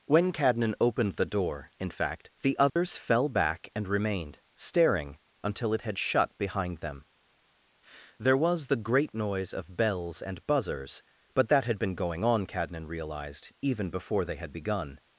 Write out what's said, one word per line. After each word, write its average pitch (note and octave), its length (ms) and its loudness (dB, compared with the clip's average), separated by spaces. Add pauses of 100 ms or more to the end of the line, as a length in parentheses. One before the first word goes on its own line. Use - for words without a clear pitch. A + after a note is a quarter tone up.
When E3+ 260 4
Cadnan A#2 480 2
opened A#2 320 2
the F#2 140 2
door, D#2+ 520 -2
in F#2 120 -4
fact, D#2 400 -4 (100)
the C3+ 160 0
others E3+ 400 2
fell B2+ 320 2
back E2+ 460 0
and G#2 120 -4
remained, G2 520 -2 (160)
staring, F2 640 2 (240)
until G#2+ 300 0
it A2 80 0
had G#2+ 160 -4
shut - 420 0
behind F2+ 400 -2
them. C#2+ 260 -8 (1120)
There C3 180 4
was D#3+ 300 0
the B2 140 2
great B2+ 320 2
noise G2+ 400 -2
of F2 240 -8
bells F2+ 440 0
and F#2 260 -8
buzzers F2+ 540 -2 (320)
but C3 140 4
that C#3 160 4
had G#2+ 160 -2
been G2 160 0
going F2 300 -2
on, A2+ 200 4
Cadnan E2+ 420 -6
realized, D2+ 760 -8
even G#2+ 280 0
before F#2 360 -2
they E2 100 -4
had D2 180 -10
begun. D#2+ 480 -4 (180)